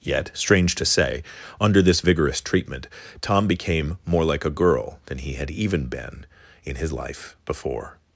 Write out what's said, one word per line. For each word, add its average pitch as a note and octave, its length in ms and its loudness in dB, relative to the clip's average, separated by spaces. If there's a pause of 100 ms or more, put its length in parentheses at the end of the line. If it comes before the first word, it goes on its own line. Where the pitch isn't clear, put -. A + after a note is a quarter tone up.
Yet, C#2 320 -2
strange F2+ 420 4
to E2 100 -4
say, C#2+ 360 0 (380)
under G#2 220 6
this F2+ 200 6
vigorous D#2+ 400 2
treatment - 460 -4 (340)
Tom G2+ 260 2
became E2+ 580 0
more E2+ 200 2
like D2+ 200 0
a D#2+ 40 2
girl D2+ 560 2
than C2+ 140 -10
he C2+ 140 -8
had C#2 180 -6
even F#2 340 -2
been B1+ 400 -10 (380)
in C#2 140 -8
his D#2+ 140 -4
life C2 440 -10 (100)
before. - 520 -8 (180)